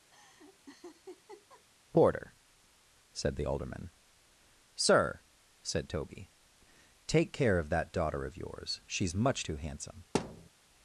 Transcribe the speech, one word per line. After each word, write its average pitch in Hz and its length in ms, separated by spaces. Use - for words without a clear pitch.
'Porter!' - 420
said - 220
the 71 120
Alderman. 71 440
'Sir!' 110 460
said 71 260
Toby. - 420
'Take 160 240
care 107 260
of 80 120
that 80 220
daughter 76 320
of 67 120
yours. - 500
She's 87 300
much 123 280
too 78 140
handsome. 73 480